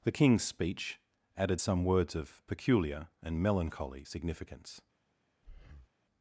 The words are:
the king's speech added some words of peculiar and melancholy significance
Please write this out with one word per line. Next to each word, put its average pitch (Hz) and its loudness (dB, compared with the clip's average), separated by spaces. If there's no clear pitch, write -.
the 113 0
king's 123 6
speech - -6
added 95 0
some 90 0
words 92 2
of - -8
peculiar 78 0
and 82 -4
melancholy 80 -2
significance - -10